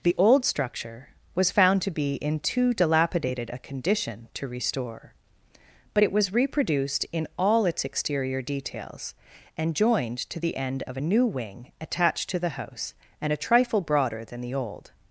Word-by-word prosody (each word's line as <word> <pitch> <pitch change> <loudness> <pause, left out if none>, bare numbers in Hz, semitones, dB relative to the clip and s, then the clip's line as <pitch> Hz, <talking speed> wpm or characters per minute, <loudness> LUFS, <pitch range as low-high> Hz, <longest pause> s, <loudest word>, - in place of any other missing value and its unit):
The 175 0 +3
old 250 +8 +6
structure 115 0 -3 0.3
was 185 0 +3
found 190 -1 +6
to 195 - -1
be 145 -4 -1
in 150 +2 -2
too 250 +9 +2
dilapidated 160 - +2
a 125 - -7
condition 130 - -3
to 140 - -5
restore, 125 -1 -4 0.8
but 210 - +5
it 210 - +4
was 200 -2 +2
reproduced 160 - +1
in 160 -2 -2
all 210 +4 +4
its 170 -2 0
exterior 135 -1 -2
details 140 +1 -7 0.4
and 160 0 -1
joined 155 - +2
to 165 - -5
the 165 0 -2
end 135 0 -3
of 130 - -9
a - - -3
new 200 - +3
wing 125 - -5
attached 170 +2 0
to 180 - -1
the 175 -1 -1
house - - -7 0.3
and 150 0 0
a - - +1
trifle 235 - +3
broader 135 - 0
than 120 +2 -10
the 125 +1 -6
old. 125 -6 -5
150 Hz, 170 wpm, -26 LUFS, 130-190 Hz, 0.8 s, old